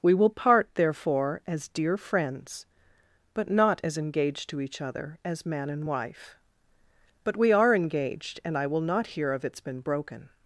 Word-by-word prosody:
We 175 - +7
will 210 +3 +6
part, 235 0 +5
therefore, 150 -4 +1
as 160 -4 -5
dear 160 +4 -1
friends, 150 -11 -3 0.7
but 215 -3 -3
not 215 0 +4
as 165 -1 -3
engaged 150 -2 -2
to 145 -3 -5
each 135 +2 -7
other 145 +4 -8
as 165 -2 -5
man 145 -4 -4
and 150 +1 -5
wife." 130 -5 -6 0.9
"But 210 -1 -2
we 230 0 +6
are 225 +3 +7
engaged, 155 -5 -2
and 165 -3 -2
I 140 0 0
will 160 +3 -1
not 180 +8 0
hear 150 -8 -2
of 135 - -5
its - - -6
been 130 -2 -9
broken." 145 +2 -5
160 Hz, 180 wpm, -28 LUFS, 145-190 Hz, 0.9 s, We